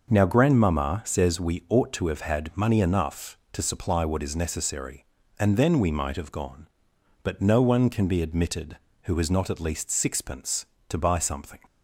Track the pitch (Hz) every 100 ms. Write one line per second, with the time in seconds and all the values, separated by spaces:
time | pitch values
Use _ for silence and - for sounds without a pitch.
0 | _ 107 95 117 139 131 104 78 71 95
1 | - - 90 82 85 87 _ 113 - -
2 | 85 76 - 76 78 - 107 110 87 98
3 | 71 - - - _ - - - - 85
4 | 80 78 73 78 85 - - 73 65 67
5 | _ _ _ _ 104 101 151 165 90 76
6 | 69 80 78 - 67 67 78 _ _ _
7 | _ _ 95 92 98 113 127 123 123 -
8 | 92 90 80 82 85 - 76 - _ _
9 | - 82 82 92 90 87 80 78 - -
10 | - - - 65 - - - _ _ 78
11 | 87 87 - 71 - - _ _